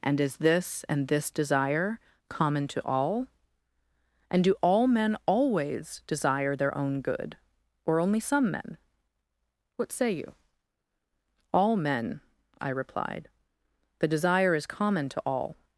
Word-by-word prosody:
'And 145 +1 +1
is 140 -2 0
this 165 +4 +2
and 140 -3 0
this 150 +1 0
desire 150 +8 +1 0.3
common 145 -3 0
to - - -4
all? 195 - 0 1.1
and 180 0 +4
do 190 0 +5
all 200 +8 +5
men 220 -3 +3
always 190 - 0
desire 140 -2 0
their 140 0 -1
own 140 -1 -2
good, - - -5 0.5
or 160 0 +2
only 200 +6 +2
some 260 -1 +2
men? - - -8 1.0
what - - -4
say - - 0
you?' - - -7 1.2
'All 210 +5 +4
men,' 145 - -2 0.4
I 140 - -3
replied; 130 -1 -5 0.7
'the 165 - +2
desire 180 +3 +3
is 150 -2 -1
common 200 -9 -1
to - - -6
all.' - - -3
160 Hz, 135 wpm, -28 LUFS, 140-195 Hz, 1.2 s, do